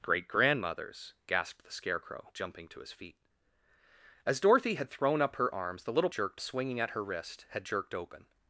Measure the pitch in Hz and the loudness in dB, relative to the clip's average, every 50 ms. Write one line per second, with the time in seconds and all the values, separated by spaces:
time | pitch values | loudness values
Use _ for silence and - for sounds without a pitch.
0 | - - 85 90 90 - - 110 123 139 147 127 95 85 80 78 78 - - - | 2 2 0 0 0 0 2 4 4 4 4 2 0 -4 -4 -6 -8 -10 -10 -14
1 | - - - _ _ - 92 90 85 - - - _ - - - - 92 87 85 | -16 -16 -18 _ _ 0 0 0 0 -2 -10 -18 _ -14 -14 -6 -2 -2 -2 -2
2 | - - - - - - _ - 98 90 - 90 85 82 - - - - - - | -4 -8 -12 -12 -14 -14 _ -8 -8 -6 -6 -12 -16 -14 -14 -14 -14 -14 -14 -14
3 | 92 87 - _ _ _ _ _ _ _ _ _ _ _ _ _ _ _ - - | -16 -16 -16 _ _ _ _ _ _ _ _ _ _ _ _ _ _ _ -20 -20
4 | - - - _ _ - 139 131 - 196 233 262 - 240 202 139 139 - - - | -20 -20 -20 _ _ 0 0 6 8 8 8 8 6 0 -2 -2 -4 -8 -2 2
5 | 143 139 156 151 147 135 - - 123 - - 98 90 90 90 90 - 113 113 151 | 2 4 4 4 2 2 2 0 0 0 0 -2 -4 -4 -4 -6 -6 0 2 2
6 | 180 165 - - 101 95 _ - - - - 127 131 135 123 120 113 113 - 110 | 2 2 0 0 -2 -2 _ -8 -10 -4 -4 -2 -2 -2 0 -2 -2 -2 -2 -4
7 | 104 98 92 82 - - - - - _ - 107 98 - 107 101 92 _ - 92 | -4 -2 -4 -6 -6 -8 -14 -16 -18 _ -8 -8 -4 -2 -2 -2 -2 _ -6 -6
8 | 87 - - - - _ _ _ _ | -6 -8 -12 -20 -20 _ _ _ _